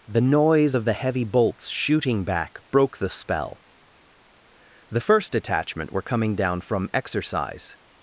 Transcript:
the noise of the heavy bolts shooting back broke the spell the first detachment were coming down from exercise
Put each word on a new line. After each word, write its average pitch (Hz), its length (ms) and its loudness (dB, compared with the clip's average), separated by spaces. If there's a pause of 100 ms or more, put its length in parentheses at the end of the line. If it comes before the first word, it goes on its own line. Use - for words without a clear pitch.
the 110 140 2
noise 147 560 4
of 117 100 0
the 113 80 2
heavy 127 340 -2
bolts 110 440 0
shooting 135 540 0
back 85 380 -4 (100)
broke 135 280 4
the 95 100 -2
spell - 560 -6 (1300)
the 113 100 0
first 208 340 2
detachment 82 600 -4
were 95 100 -2
coming 110 340 -2
down 90 240 0
from 95 320 -4
exercise - 880 -4 (240)